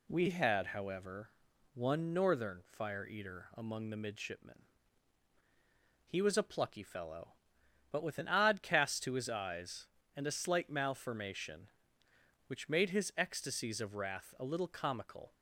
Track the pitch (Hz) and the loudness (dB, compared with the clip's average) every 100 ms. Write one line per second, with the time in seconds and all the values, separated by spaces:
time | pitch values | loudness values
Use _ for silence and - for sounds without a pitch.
0 | - 165 185 175 127 101 90 104 98 95 | -2 2 2 4 4 4 2 -4 -4 -4
1 | 95 98 110 _ _ _ _ 123 123 151 | -8 -10 -12 _ _ _ _ -2 2 2
2 | 165 170 190 147 107 90 - - 104 101 | 2 4 4 4 0 -6 -14 -6 -4 -4
3 | 98 107 98 90 - - 113 110 110 107 | -6 -8 -8 -10 -12 -8 -6 -4 -4 -4
4 | 107 104 - 101 - - _ _ _ _ | -4 -6 -8 -8 -10 -20 _ _ _ _
5 | _ _ _ _ _ _ _ _ _ _ | _ _ _ _ _ _ _ _ _ _
6 | _ 170 202 208 208 - 120 - 95 90 | _ 2 4 4 0 0 -2 -2 -8 -8
7 | 82 82 - _ _ _ _ _ _ 147 | -6 -8 -12 _ _ _ _ _ _ -2
8 | 156 - 160 180 214 202 - 165 143 - | -2 -4 2 6 6 6 4 4 4 0
9 | - 127 120 110 95 87 87 - - _ | 0 0 0 -2 -2 -4 -6 -12 -14 _
10 | _ - 143 - - 175 - 151 139 127 | _ -4 -4 -2 2 2 2 0 0 -2
11 | - 113 101 - - 78 - _ _ _ | -4 -2 -4 -4 -8 -10 -16 _ _ _
12 | _ _ _ _ _ 131 - 156 190 202 | _ _ _ _ _ -10 2 4 4 2
13 | 180 - 180 - 143 - 117 110 104 104 | 0 0 -2 -2 -4 -4 -4 -2 -4 -4
14 | 98 95 - - 131 170 175 - 151 117 | -4 -6 -10 -8 -4 -2 -2 -2 -2 -2
15 | - - - _ | -6 -14 -16 _